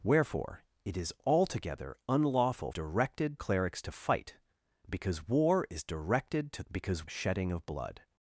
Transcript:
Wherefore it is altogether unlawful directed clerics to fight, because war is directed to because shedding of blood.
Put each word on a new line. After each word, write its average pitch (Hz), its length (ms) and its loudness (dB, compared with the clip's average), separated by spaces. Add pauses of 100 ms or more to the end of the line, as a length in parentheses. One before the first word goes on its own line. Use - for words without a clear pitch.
Wherefore - 600 2 (200)
it 90 140 -4
is 85 160 -4 (120)
altogether 131 680 0 (140)
unlawful 127 640 2
directed 120 720 -2
clerics 95 480 0
to - 80 -8
fight, - 460 -4 (540)
because 85 380 -2
war 156 420 4
is 82 140 -8
directed 117 680 -2
to - 180 -10
because 90 380 -2
shedding 92 440 -2
of 85 140 -4
blood. 64 340 -6 (240)